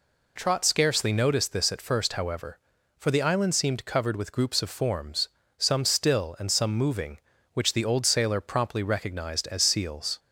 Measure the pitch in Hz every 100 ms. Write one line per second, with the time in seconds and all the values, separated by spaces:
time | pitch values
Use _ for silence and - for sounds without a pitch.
0 | _ _ _ - - 180 - - 151 143
1 | 110 107 131 143 - 98 - 92 - 123
2 | - - 87 85 - - _ _ _ _
3 | 151 139 139 185 196 - 143 131 - 135
4 | 120 104 101 - 127 - 104 - 127 87
5 | 73 - - _ _ _ - 135 131 -
6 | 151 127 82 87 101 - 110 107 143 110
7 | 76 73 _ _ _ - - 117 110 127
8 | 123 - 113 101 - 123 120 110 101 104
9 | 101 90 82 80 - 95 - 110 87 76
10 | - - _